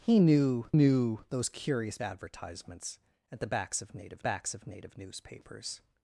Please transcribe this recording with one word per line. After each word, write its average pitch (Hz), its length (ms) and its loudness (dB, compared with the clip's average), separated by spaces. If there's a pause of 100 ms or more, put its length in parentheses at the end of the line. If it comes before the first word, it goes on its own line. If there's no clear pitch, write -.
He 226 160 6
knew 143 500 6
knew 131 600 4
those 127 200 -4
curious 113 520 -4
advertisements 90 960 -12 (320)
at 131 80 -16
the 113 80 -6
backs 104 340 -6
of - 140 -16
native 98 320 -10
backs 110 340 -6
of 98 140 -16
native 98 320 -16
newspapers. - 840 -16 (220)